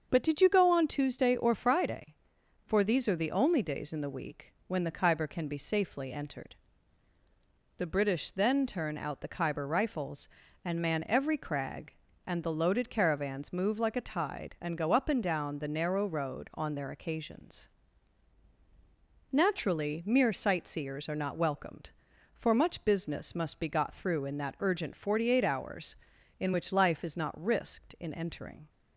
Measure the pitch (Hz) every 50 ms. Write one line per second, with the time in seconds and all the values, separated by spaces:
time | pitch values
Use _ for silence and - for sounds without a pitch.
0 | _ _ - 254 254 320 311 - 370 359 - 381 359 359 349 339 330 294 - -
1 | 269 269 247 - 262 247 247 - - 233 233 - - 247 269 349 359 - 113 -
2 | - - - _ _ _ _ _ _ _ _ _ _ - 220 208 196 185 233 262
3 | 254 226 180 160 165 156 - 190 240 330 349 277 170 - 139 - - - 165 156
4 | 147 143 139 131 113 127 - - - - _ _ _ _ 185 185 175 170 - -
5 | 190 175 165 156 156 147 - 175 160 143 147 143 - - 214 208 196 - - 143
6 | 135 131 - 147 147 147 - - - - - _ _ _ _ _ _ _ _ _
7 | _ _ _ _ _ _ _ _ _ _ _ _ _ _ _ - 180 165 156 190
8 | 208 208 185 151 - - - 190 196 240 277 277 277 247 - 180 160 151 151 147
9 | - 147 139 - - - - - 175 156 160 156 143 139 156 180 220 220 - 165
10 | 139 135 143 - - - - - - - _ _ _ 180 170 170 170 165 165 160
11 | - - 214 262 277 302 311 294 - - 151 139 135 139 147 143 - - _ _
12 | _ _ _ _ _ - 180 170 156 165 160 156 160 175 202 240 240 - - 220
13 | 196 165 151 139 143 139 135 135 147 - - 180 185 208 214 214 226 220 - 247
14 | 240 - - 180 151 139 - - - - - _ - 175 170 160 160 160 196 269
15 | - - 294 254 196 175 160 151 147 143 143 143 151 147 151 156 165 175 185 196
16 | 208 196 160 151 139 135 127 147 151 - - - 156 151 147 143 139 139 143 -
17 | - 165 160 160 151 - - - - - - - - _ _ _ _ _ _ _
18 | _ _ _ _ _ _ _ _ _ - _ _ _ _ - - - _ _ _
19 | _ _ _ _ _ _ - 277 339 403 403 - - 208 175 156 151 147 147 165
20 | 170 196 233 269 262 233 196 - - 208 190 175 - - - 165 143 135 135 139
21 | - - 151 151 151 139 - - 165 156 147 - - - - - - - - _
22 | _ _ _ _ - _ _ - - 233 220 233 311 349 - - _ 214 208 190
23 | - - 147 - - - - 175 165 151 - _ 165 151 - 156 147 - - -
24 | - 190 170 147 135 139 143 143 143 139 - - 196 196 180 170 175 127 - -
25 | - 208 208 220 226 240 247 254 214 160 135 131 - - - - 156 - - -
26 | - _ _ _ _ _ _ _ 185 185 185 175 - - 185 185 190 180 160 -
27 | - 160 - 170 160 147 - - 160 208 233 - - - - - - - - _
28 | - 160 - - 165 170 - - - - - - 151 - _ _ _ _ _